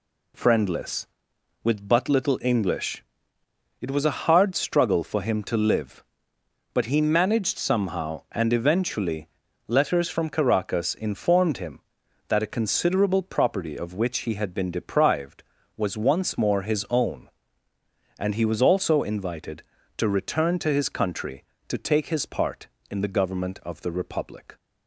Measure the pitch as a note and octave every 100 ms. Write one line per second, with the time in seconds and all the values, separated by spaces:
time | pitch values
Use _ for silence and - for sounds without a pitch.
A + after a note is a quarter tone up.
0 | _ _ _ - A#2+ A#2 G2 D#2+ - -
1 | - _ _ _ _ _ A#2 G#2 G2+ A#2+
2 | - C3+ C3+ C3 B2 B2 F#2 D2 - -
3 | _ _ _ _ _ _ _ _ C3 C#3
4 | D3 - - E3 G3+ - - D3 A#2+ F2+
5 | D#2+ G#2 F#2+ G#2+ - A2+ G#2+ F#2 C#2 -
6 | _ _ _ _ _ _ _ B2 A2+ D3
7 | D3+ E3 F#3+ A3 G3 - - A2+ F#2+ E2+
8 | D#2 D#2+ _ - A2+ A#2+ B2 F3+ F#3 -
9 | F2+ D#2 - _ _ _ - B2 D3 F3
10 | E3+ - D#3+ - C3+ G2 - F2+ E2+ -
11 | A2 G2+ - F3 F3+ C3 E2+ C2 _ _
12 | _ _ _ G#2+ G#2+ - A2 - F3 F#3+
13 | G3 F#3+ F3+ - B2+ G#2 E2 C2+ F2 F2+
14 | A#2+ - - G#2 G#2 F#2 F#2 F2 - D3+
15 | D3+ D#2+ C#2 - _ _ _ - G#2 A2
16 | A2+ E3+ F#3 - G#2+ G2+ G2 G#2 - B2
17 | A2 C2+ - _ _ _ _ _ _ _
18 | _ - G#2+ G#2+ A2 A2 B2+ F#3+ - D3+
19 | F2 G#2+ F#2+ E2 D#2+ D#2 _ _ _ -
20 | A2 G2 - - E3 F3+ D#3 C#3+ C3+ -
21 | F#2+ E2+ D2 C2 _ _ _ B2 - D#3
22 | - D#3 - - D#2 - - _ _ G2+
23 | G2+ G2 F#2 F#2 F#2 F#2 E2+ E2+ F2 F2
24 | - - - A1 - - _ _